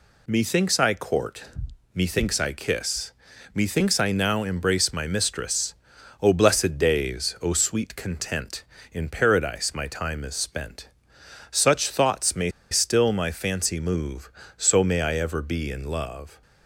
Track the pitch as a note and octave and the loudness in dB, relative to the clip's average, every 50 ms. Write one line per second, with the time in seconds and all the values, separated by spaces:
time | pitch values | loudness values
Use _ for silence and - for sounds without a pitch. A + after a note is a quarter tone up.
0 | _ _ _ _ _ - A2 A2+ A2+ - - C3 F#3+ F#3 - - C#3 A2+ G#2 - | _ _ _ _ _ 0 2 2 2 2 2 2 2 2 2 2 2 2 2 -2
1 | - - - D2 A1+ - - - - - - - - - - _ _ _ _ F2+ | -2 0 0 0 0 -2 -10 -14 -20 -12 -10 -10 -10 -10 -12 _ _ _ _ 0
2 | F#2 F2 - C3 A2+ G#2 - - D2+ D2 C#2 - - - D#2 A#1 - - - - | 0 2 2 0 0 0 0 -2 -2 -4 -4 -4 -2 -2 -2 -2 -2 -6 -6 -6
3 | - - _ _ _ - - - - - - G#2 G#2 F#2+ - D#3+ F#3 G3 - - | -8 -10 _ _ _ -20 -20 -20 -20 -6 -2 -2 0 2 2 2 2 2 2 2
4 | G#2 G2+ G2 G2 G2 G2+ G#2+ G#2+ G#2 F#2+ F#2 F2 F2 F#2+ F#2 F2+ - - - D#2+ | 2 2 2 2 2 2 2 0 0 -2 -2 0 2 2 2 2 2 0 -2 -4
5 | D2+ D#2 F#2 G#2 - - - - B1 - - - - - - _ _ _ - - | -4 -2 -2 0 -2 -2 -4 -6 -6 -4 -4 -4 -4 -6 -8 _ _ _ -20 -20
6 | - - - _ - G#2 F#2+ F2 G#2+ G#2 - - - F#2 D#2 C#2+ E2+ D#2+ D#2 D2 | -20 -20 -10 _ 4 4 6 8 6 6 6 6 0 -2 0 2 2 4 4 2
7 | C2+ C2 B1 A#1+ - - - - - F2 F2 - - - - A2+ A2 - - - | 0 -4 -6 -6 -6 -8 -6 -4 -4 -2 0 0 0 0 -2 -4 -4 -6 -10 -10
8 | - F#2+ E2+ D2+ - - - D#2 A#1+ - - - - _ - - - - - F2 | -8 -8 -6 -6 -6 -6 -6 -6 -6 -8 -14 -14 -14 _ -20 -20 -20 -10 -6 -6
9 | D#2+ D2+ - - B2+ A#2 G#2+ F2+ D2+ C#2 A1+ A1+ - - - D#2 C#2+ C#2 - - | -6 -6 -2 2 4 4 4 4 2 -2 -6 -6 -6 -6 -4 -6 -8 -8 -6 -6
10 | E2+ D#2+ D#2 D2 C#2 C2+ C2+ - - - _ - C2 A1 - - - - _ _ | -6 -4 -4 -6 -8 -8 -6 -6 -6 -6 _ -10 -10 -10 -14 -18 -20 -20 _ _
11 | _ _ _ - - - - - - - - - - C3+ D3 - - - - - | _ _ _ -20 -20 -20 -20 -20 -20 -6 -2 2 4 4 4 4 0 -4 2 2
12 | C#3 C3 - - - - - F2+ F2 F2 - _ _ _ - - - - - A#2 | 2 2 2 0 -4 -4 -2 -2 -4 -4 -4 _ _ _ -2 -2 0 2 4 4
13 | A#2+ A#2 G#2+ F#2+ F2 E2 D#2+ - - F#2+ F#2+ F#2 F2+ - F2 E2 D#2+ E2+ F#2 E2 | 4 4 2 0 -2 -4 -4 -4 -4 -4 -2 -2 -2 -4 -4 -2 -2 -2 -2 -2
14 | D2+ C#2 C2+ C2 - - _ - - - - - - - - F#2+ F#2+ F#2 F2+ E2+ | -2 -6 -8 -10 -14 -18 _ -20 -20 -20 -12 -2 0 4 6 6 6 6 2 2
15 | D#2 D#2 D#2+ D#2+ E2+ D#2+ F2 D#2+ D2 C#2+ E2+ E2 D#2 C#2 C2 C2 C2+ C#2+ E2 D#2+ | 2 0 0 0 -2 -2 -2 -4 -4 -2 -4 -4 -2 -4 -6 -6 -6 -6 -6 -6
16 | C#2 B1 B1 C2+ C#2+ - - _ _ _ _ _ _ | -6 -6 -10 -14 -14 -18 -20 _ _ _ _ _ _